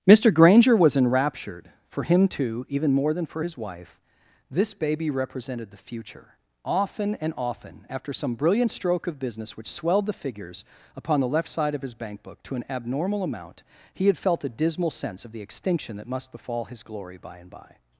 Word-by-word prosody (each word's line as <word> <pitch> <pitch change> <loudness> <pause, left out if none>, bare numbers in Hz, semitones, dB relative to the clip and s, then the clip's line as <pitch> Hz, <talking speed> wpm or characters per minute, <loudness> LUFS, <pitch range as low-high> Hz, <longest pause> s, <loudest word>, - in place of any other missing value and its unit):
Mister 215 +3 +10
Granger 205 +9 +9
was 160 -8 +6
enraptured. 130 - 0 0.2
For - - -5
him, 180 +3 +5
too, 125 -8 -4
even 140 +1 0
more 140 +3 +2
than 170 0 -4
for 160 +1 -6
his 170 -1 -5
wife, 90 -6 -11 0.5
this 195 +10 0
baby 155 0 -2
represented 130 -4 -5
the 100 0 -21
future. 115 -2 -13 0.3
Often 205 +2 -1
and 155 -2 -4
often, 120 -1 -7
after 135 +2 -7
some 120 - -2
brilliant 195 - +2
stroke 180 -3 -2
of 155 -5 -5
business 110 -4 -7
which 110 - -5
swelled 175 +4 +1
the 210 - -2
figures 105 - -9 0.3
upon 150 -2 0
the 130 - +1
left 155 +5 -1
side 150 -2 -1
of 145 - -4
his 130 -3 -8
bank 105 -3 -10
book - - -17
to 135 - -7
an 120 - -5
abnormal 140 - -3
amount, 100 - -8 0.3
he 190 - -1
had 195 -5 +5
felt 175 -2 0
a 140 - -3
dismal 165 +7 -1
sense 100 -6 -6
of 115 - -15
the 115 -2 -9
extinction 145 - -4
that 105 +3 -12
must 130 0 -6
befall 120 -1 -6
his 120 -2 -13
glory 95 -4 -11
by 90 - -15
and 90 +1 -20
by. - - -19
135 Hz, 200 wpm, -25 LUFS, 115-170 Hz, 0.5 s, Mister